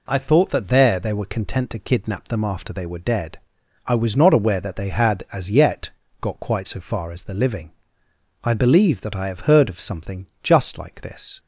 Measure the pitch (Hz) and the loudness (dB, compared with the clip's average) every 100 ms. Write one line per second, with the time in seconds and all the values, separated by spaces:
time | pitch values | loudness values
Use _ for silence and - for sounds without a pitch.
0 | - 131 - 160 185 135 92 127 131 92 | -2 -4 4 2 4 -2 2 4 4 2
1 | 107 104 101 - 101 131 123 110 - 120 | -2 -4 -4 -4 -2 -2 -4 -8 -2 -2
2 | 107 95 - 110 104 92 - 90 87 85 | -2 -6 -4 -4 -2 -4 -6 -8 -8 -6
3 | 101 110 80 - _ _ _ _ - 120 | -2 -2 -4 -12 _ _ _ _ -2 0
4 | 113 113 170 139 104 98 98 - 98 104 | 2 4 6 6 2 0 -4 -6 -4 2
5 | 117 98 - 98 90 113 143 87 - _ | 2 0 -6 -8 0 4 4 0 -12 _
6 | _ _ 107 - - 104 98 95 - 101 | _ _ -8 -6 -4 -4 -2 -10 -6 -6
7 | 85 85 - 95 127 101 80 _ _ _ | -6 -8 -8 -2 -2 -2 -12 _ _ _
8 | _ _ _ _ 120 113 123 165 208 110 | _ _ _ _ -4 2 4 6 4 0
9 | 107 95 95 92 - 151 135 87 - 87 | -4 -6 -6 -4 4 4 4 -2 -6 -6
10 | - 95 95 _ - 170 - - - - | -8 -12 -14 _ 2 2 2 -8 -14 -14
11 | - - - - | -14 -12 -14 -14